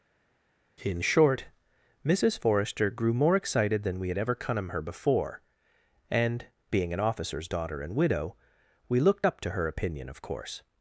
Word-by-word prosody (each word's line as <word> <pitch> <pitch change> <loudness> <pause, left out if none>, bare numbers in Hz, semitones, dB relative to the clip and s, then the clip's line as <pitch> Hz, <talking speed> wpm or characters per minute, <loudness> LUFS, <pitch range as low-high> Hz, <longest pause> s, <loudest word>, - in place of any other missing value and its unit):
In 90 -3 -3
short, 140 - +5 0.6
Missus 195 +8 +3
Forrester 105 -1 +2
grew 115 +1 0
more 150 +9 +5
excited 110 - +1
than 95 -2 -3
we 95 -1 -4
had 90 - -3
ever 115 +5 0
cunnum 105 -6 -3
her - - -4
before, - - -1 0.7
and, 115 +1 +1 0.3
being 90 -5 0
an 100 - -2
officer's 110 -6 -2
daughter 80 -5 -4
and 85 - -7
widow, 170 +1 +1 0.5
we 125 0 +2
looked 200 +4 +5
up 185 - +2
to - - -4
her 85 -3 -1
opinion, 75 -5 -5
of - - -15
course. - - -8
110 Hz, 160 wpm, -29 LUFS, 90-125 Hz, 0.7 s, short